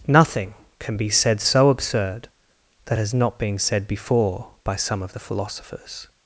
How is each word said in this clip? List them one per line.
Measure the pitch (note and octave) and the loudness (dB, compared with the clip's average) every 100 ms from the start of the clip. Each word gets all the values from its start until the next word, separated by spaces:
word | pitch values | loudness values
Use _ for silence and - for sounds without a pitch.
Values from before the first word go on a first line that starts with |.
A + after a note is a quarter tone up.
| - | 6
"Nothing | D3 D#3+ - G2 - _ _ | 6 6 2 -8 -14 _ _
can | - G#2+ | -8 -4
be | G#2+ | 0
said | G#2+ A#2+ G#2+ | 2 2 2
so | - C3 C#3 | 2 4 4
absurd, | C3+ - A#2 F#2+ G#2+ - _ _ _ _ _ | 4 -2 -2 -2 -6 -14 _ _ _ _ _
that | - A2+ | -4 -2
has | G#2+ | 0
not | B2 A#2+ - | 0 0 0
been | G#2+ G2 | -4 -2
said | - G#2 G2+ | -2 -2 -2
before | G#2 - A#2+ G#2 F2+ - _ | -8 0 2 2 -2 -12 _
by | - G2 | -8 -6
some | - G2+ | -4 -4
of | F#2 | -6
the | - | -12
philosophers." | - G2+ G2+ - - - - - - _ | -8 -6 -6 -10 -14 -16 -14 -18 -18 _